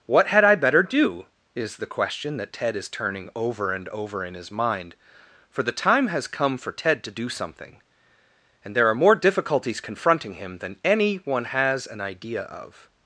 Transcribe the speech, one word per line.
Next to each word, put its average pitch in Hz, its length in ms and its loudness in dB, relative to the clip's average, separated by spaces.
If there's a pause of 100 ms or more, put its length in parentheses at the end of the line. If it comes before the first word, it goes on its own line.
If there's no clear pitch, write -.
"What 170 220 6
had 208 160 6
I 208 120 8
better 147 280 4
do?" 190 420 0 (300)
is 110 220 -6
the 110 80 -6
question 135 520 -4
that 104 160 -8
Ted 117 220 -4
is 98 140 -6
turning 98 460 -6
over 107 380 -2
and 92 160 -6
over 104 340 -6
in 90 120 -8
his 90 160 -12
mind, 104 440 -4 (540)
for - 140 -4
the 117 80 0
time 233 360 2
has 165 200 -2
come 135 300 -2
for - 140 -8
Ted 151 320 0
to 117 80 -10
do 117 180 -6
something, - 520 -10 (840)
and 101 120 -12
there 120 120 6
are 110 80 4
more 180 200 8
difficulties 160 680 0
confronting 120 540 0
him 92 240 -10
than 95 240 -10
any 208 340 2
one 131 280 -2
has 135 420 -2
an 110 140 -12
idea 98 420 -6
of. - 480 -16 (140)